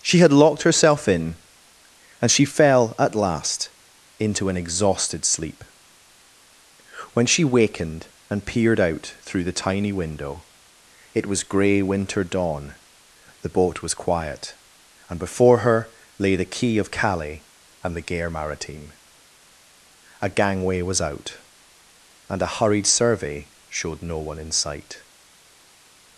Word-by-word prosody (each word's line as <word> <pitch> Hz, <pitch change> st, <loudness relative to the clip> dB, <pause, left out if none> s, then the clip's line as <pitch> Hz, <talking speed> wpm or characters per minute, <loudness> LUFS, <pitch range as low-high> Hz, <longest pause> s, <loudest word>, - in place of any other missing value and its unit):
She 175 Hz, -, +4 dB
had 170 Hz, -4 st, +8 dB
locked 150 Hz, +1 st, +6 dB
herself 150 Hz, -3 st, +5 dB
in, 80 Hz, -2 st, 0 dB, 0.8 s
and 120 Hz, -1 st, +4 dB
she 140 Hz, +3 st, +4 dB
fell 130 Hz, -7 st, +5 dB
at 105 Hz, -1 st, +1 dB
last 85 Hz, -7 st, -2 dB, 0.5 s
into 105 Hz, -2 st, -1 dB
an 95 Hz, -, -3 dB
exhausted 90 Hz, +3 st, -1 dB
sleep. -, -, 0 dB, 1.5 s
When 120 Hz, 0 st, +3 dB
she 170 Hz, +7 st, +5 dB
wakened 105 Hz, -, 0 dB, 0.2 s
and 100 Hz, -1 st, -5 dB
peered 115 Hz, +3 st, +1 dB
out 80 Hz, -5 st, -1 dB
through 95 Hz, -3 st, -4 dB
the 90 Hz, +1 st, -4 dB
tiny 100 Hz, +2 st, -2 dB
window 80 Hz, -4 st, -8 dB, 0.7 s
it -, -, -1 dB
was 100 Hz, -2 st, -3 dB
gray 100 Hz, 0 st, +3 dB
winter 100 Hz, +1 st, -2 dB
dawn. 80 Hz, -6 st, -5 dB, 0.7 s
The -, -, -9 dB
boat 90 Hz, -1 st, +1 dB
was -, -, -4 dB
quiet, 85 Hz, -4 st, -4 dB, 0.5 s
and 85 Hz, -, -9 dB
before 120 Hz, +7 st, +5 dB
her 115 Hz, -1 st, +1 dB, 0.3 s
lay 95 Hz, -2 st, +1 dB
the 90 Hz, -, -2 dB
quay 120 Hz, -3 st, -2 dB
of 100 Hz, -2 st, -2 dB
Calais 80 Hz, -8 st, -3 dB, 0.4 s
and 85 Hz, -2 st, -6 dB
the 80 Hz, -, -11 dB
Gare 85 Hz, -1 st, -4 dB
Maritime. 75 Hz, -1 st, -10 dB, 1.3 s
A -, -, -2 dB
gangway 95 Hz, -3 st, -1 dB
was 90 Hz, +1 st, -1 dB
out -, -, -7 dB, 0.9 s
and -, -, -6 dB
a -, -, -2 dB
hurried 105 Hz, -2 st, +1 dB
survey 100 Hz, -11 st, +2 dB, 0.2 s
showed 80 Hz, -2 st, -6 dB
no 85 Hz, -2 st, -7 dB
one 80 Hz, 0 st, -10 dB
in 80 Hz, 0 st, -14 dB
sight. 75 Hz, -, -3 dB
95 Hz, 135 wpm, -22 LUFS, 85-115 Hz, 1.5 s, had